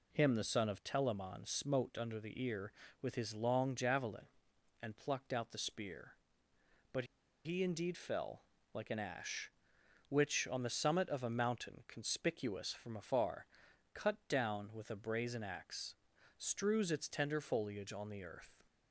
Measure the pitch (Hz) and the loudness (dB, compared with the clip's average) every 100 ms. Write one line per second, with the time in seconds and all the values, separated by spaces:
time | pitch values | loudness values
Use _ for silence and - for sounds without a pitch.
0 | _ - 147 113 101 123 110 98 - 143 | _ 6 6 6 4 4 2 0 -2 2
1 | 131 101 92 - - - 139 135 120 - | 2 0 -4 -8 -6 -6 2 2 2 -2
2 | 117 110 107 - 127 104 101 - - - | -4 -4 -6 -2 -2 -2 -4 -12 -20 -6
3 | 127 127 107 110 117 127 135 123 123 135 | -4 -2 -4 0 2 4 2 2 2 2
4 | 123 101 - _ _ _ _ _ 113 107 | 0 -6 -14 _ _ _ _ _ -12 -8
5 | - 131 _ 123 113 - - - 101 73 | -4 -4 _ -4 -2 -4 -6 -4 -8 -8
6 | - - _ _ _ _ _ _ _ 131 | -12 -20 _ _ _ _ _ _ _ -4
7 | 123 _ _ _ 156 180 185 160 175 180 | -4 _ _ _ -4 2 2 2 -2 -2
8 | - 98 55 - _ _ _ 110 110 110 | -2 -2 -2 -8 _ _ _ -8 -2 -2
9 | 98 87 - - - _ _ _ - - | -2 -4 -6 -6 -8 _ _ _ -20 -20
10 | _ 143 147 - - 127 120 - 151 175 | _ 4 4 2 0 0 0 2 4 4
11 | 185 139 123 117 120 120 - - - - | 2 0 0 2 2 0 -6 -10 -14 -8
12 | - - 165 160 123 90 87 - 120 110 | -4 0 0 0 -2 -2 -6 -8 -8 -8
13 | - 127 98 - - - - - _ - | 2 4 4 0 -12 -20 -20 -20 _ 0
14 | 208 208 _ 139 113 104 101 110 107 104 | 0 0 _ 4 4 0 -4 -8 -6 -4
15 | 113 113 120 120 101 85 - - - - | 0 0 0 -2 -4 -6 -6 -8 -8 -12
16 | _ _ - _ - - 202 220 185 151 | _ _ -20 _ -6 0 2 4 2 0
17 | - - 147 151 - 120 104 104 101 101 | -2 0 0 0 2 2 2 -4 -6 -6
18 | 107 101 87 - - - - _ _ | -4 -6 -8 -12 -16 -20 -20 _ _